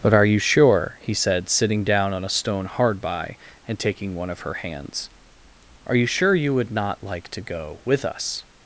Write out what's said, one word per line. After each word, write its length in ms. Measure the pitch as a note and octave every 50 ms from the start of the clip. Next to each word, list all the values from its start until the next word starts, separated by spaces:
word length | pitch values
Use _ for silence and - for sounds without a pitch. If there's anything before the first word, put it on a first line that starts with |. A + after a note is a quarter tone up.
"But 120 | - A2 G#2+
are 120 | G#2 G#2
you 140 | G#2 G#2 G#2
sure," 580 | - - - D3+ D3+ C3 G#2 F2 E2+ - - -
he 120 | - - G#2+
said, 360 | - - - F#2 F2+ F#2 -
sitting 340 | - - A#2 G#2+ A2 G#2+ G2+
down 300 | G2+ G#2 G2+ G2 G2 G2
on 100 | F#2 F#2
a 60 | G2
stone 360 | - - - A#2 G#2 F#2+ F#2+
hard 360 | F#2 - - B2 A#2 G#2 F#2+
by 360 | - E2+ F2 E2+ D#2+ - - _ - - - - _
and 100 | - A2
taking 380 | - - G#2+ G2 - G2+ G2 F#2
one 140 | F2 F2+ F2+
of 120 | F2 -
her 140 | - D2+ F2
hands, 540 | - - F2 D#2 C#2+ C#2+ - - - - - - - - - - - - - - - - - - - -
"are 100 | - B2+
you 100 | B2 A#2+
sure 280 | A#2 - - F3+ G3 F#3+
you 200 | F3 D3 C#3+ C3+
would 180 | B2+ A#2 G#2
not 320 | G#2+ A2 G2+ G2+ - - -
like 260 | G2 F#2+ F2 - -
to 120 | - G#2
go 380 | - - F2 E2 D#2 D2+ D#2 - -
with 180 | A#2+ C#3 C#3 -
us? 400 | F2 - - - - - - - _ _ _ _